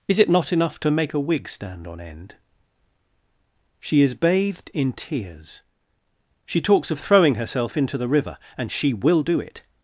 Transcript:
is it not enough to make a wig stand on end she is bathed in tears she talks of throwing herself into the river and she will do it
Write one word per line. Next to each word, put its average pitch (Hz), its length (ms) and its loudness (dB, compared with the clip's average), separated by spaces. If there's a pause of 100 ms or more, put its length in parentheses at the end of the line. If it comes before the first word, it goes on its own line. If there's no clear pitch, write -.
is 190 120 2
it 220 100 4
not 170 220 2
enough 165 300 0
to 151 100 2
make 151 220 0
a 151 60 -2
wig 143 280 -2
stand 90 400 -10
on 85 120 -12
end 85 360 -14 (1400)
she 147 220 2
is 131 140 2
bathed 185 580 0
in 135 200 0
tears 90 680 -10 (800)
she - 160 -2
talks 190 300 2
of 151 100 -2
throwing 180 360 4
herself 117 420 -4
into 139 220 0
the 123 100 -4
river 120 300 0 (180)
and 123 160 -6
she 139 220 -2
will 151 300 2
do 156 180 -2
it - 220 -16 (200)